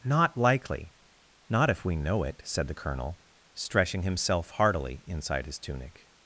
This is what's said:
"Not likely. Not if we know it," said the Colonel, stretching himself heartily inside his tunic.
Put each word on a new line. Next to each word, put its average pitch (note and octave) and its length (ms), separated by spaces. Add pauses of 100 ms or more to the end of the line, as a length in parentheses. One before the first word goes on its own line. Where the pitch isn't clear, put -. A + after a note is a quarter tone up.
"Not D3+ 340
likely. B2 560 (560)
Not A#2+ 200
if A2+ 140
we F2+ 120
know E2 280
it," C2+ 220
said D2 220
the D#2+ 60
Colonel, C2+ 440 (360)
stretching - 500
himself F2+ 480
heartily D#2 560
inside D2 380
his - 140
tunic. - 520 (140)